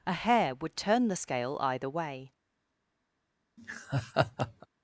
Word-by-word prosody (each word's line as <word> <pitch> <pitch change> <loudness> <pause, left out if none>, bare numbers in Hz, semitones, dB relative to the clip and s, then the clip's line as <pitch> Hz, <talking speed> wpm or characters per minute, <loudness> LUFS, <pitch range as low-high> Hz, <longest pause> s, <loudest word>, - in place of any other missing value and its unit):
A 185 - +2
hair 205 - +4
would 160 +5 -8
turn 230 +3 +3
the 185 - -1
scale 130 -5 -3
either 135 0 -1
way. 135 -5 -6
160 Hz, 100 wpm, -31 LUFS, 130-195 Hz, -, hair